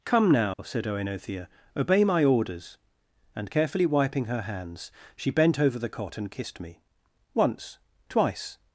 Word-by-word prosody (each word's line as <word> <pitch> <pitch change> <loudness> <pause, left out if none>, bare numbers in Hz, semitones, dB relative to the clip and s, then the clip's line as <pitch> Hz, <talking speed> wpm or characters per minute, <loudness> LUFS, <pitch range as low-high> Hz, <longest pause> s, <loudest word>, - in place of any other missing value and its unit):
"Come 225 -7 +4
now," 105 -8 +2
said 120 -2 -5
OEnothea, 100 -3 -5 0.3
"obey 185 +8 +4
my 180 -6 +3
orders," 110 -10 +1 0.6
and, 105 -1 -7
carefully 160 +4 +1
wiping 140 -4 +1
her 120 0 -3
hands, 90 -4 -9 0.2
she - - -3
bent 160 +2 +4
over 135 -4 +3
the 120 -1 -5
cot 105 -6 -8
and 105 -2 -6
kissed - - -9
me, 85 -1 -13 0.5
once, - - 0 0.3
twice! - - -1
120 Hz, 150 wpm, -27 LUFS, 100-150 Hz, 0.6 s, Come